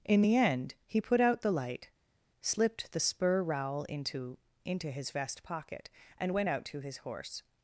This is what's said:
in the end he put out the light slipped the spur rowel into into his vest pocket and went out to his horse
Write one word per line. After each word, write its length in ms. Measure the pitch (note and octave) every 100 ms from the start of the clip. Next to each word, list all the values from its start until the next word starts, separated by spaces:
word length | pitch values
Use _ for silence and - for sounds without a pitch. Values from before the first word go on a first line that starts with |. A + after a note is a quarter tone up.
in 180 | - G#3
the 180 | G#3 A#3+
end 380 | A3+ B2+ C3 - _
he 140 | A3
put 180 | - A#3+
out 220 | A#3+ A#3+
the 100 | G#3+
light 380 | E3 B2 - - _ _ _ _ _
slipped 500 | - - A3+ A3+ -
the 80 | E3
spur 420 | - - F3+ F#3+
rowel 440 | E3+ C#3+ C3+ C#3+
into 540 | - D3 C3+ C3+ B2+ C3 _ _
into 260 | - F3+ D#3
his 200 | C3+ B2+
vest 320 | C#3+ C3+ -
pocket 480 | - E3 - - - _ - -
and 160 | F#3
went 180 | F#3+ G3
out 180 | C#3 -
to 140 | D3
his 180 | C#3 C3
horse 440 | C3+ F#2 - - _ _